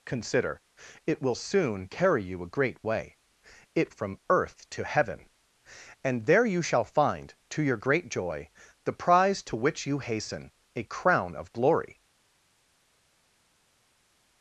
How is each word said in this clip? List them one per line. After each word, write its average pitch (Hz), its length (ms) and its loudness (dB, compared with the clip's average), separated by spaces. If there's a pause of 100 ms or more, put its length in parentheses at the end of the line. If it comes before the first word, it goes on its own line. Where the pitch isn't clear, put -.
Consider, 113 600 -2 (420)
it 156 160 0
will 127 140 0
soon 110 520 -2
carry 160 360 2
you 90 180 -8
a 87 80 -8
great 131 340 -2
way; 104 340 -4 (580)
it 156 180 0
from 98 400 -8
earth 147 400 0
to 107 160 -8
heaven; 113 440 -2 (760)
and 123 200 -2
there 190 200 6
you 180 160 0
shall 127 240 2
find, 95 500 0 (140)
to - 120 -4
your 139 140 2
great 139 320 0
joy, 85 420 -4 (360)
the 117 80 0
prize 185 500 4
to - 140 -6
which 127 280 0
you 139 140 -2
hasten, 104 540 -6 (200)
a 120 120 -6
crown 104 500 0
of 87 160 -12
glory." 127 480 0 (2500)